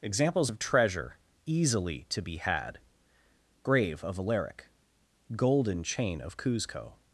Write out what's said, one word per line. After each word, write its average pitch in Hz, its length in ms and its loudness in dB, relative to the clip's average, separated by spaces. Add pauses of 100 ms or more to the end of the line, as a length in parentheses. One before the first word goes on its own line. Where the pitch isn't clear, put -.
Examples 143 460 2
of 110 120 -4
treasure 90 580 2 (300)
easily 113 600 0
to - 120 -4
be 85 160 -8
had. 73 400 -2 (840)
Grave 110 400 2
of 90 160 -4
Alaric. 98 480 -2 (720)
Golden 120 480 2
chain 87 360 -2
of - 160 -10
Cuzco. 101 580 -4 (200)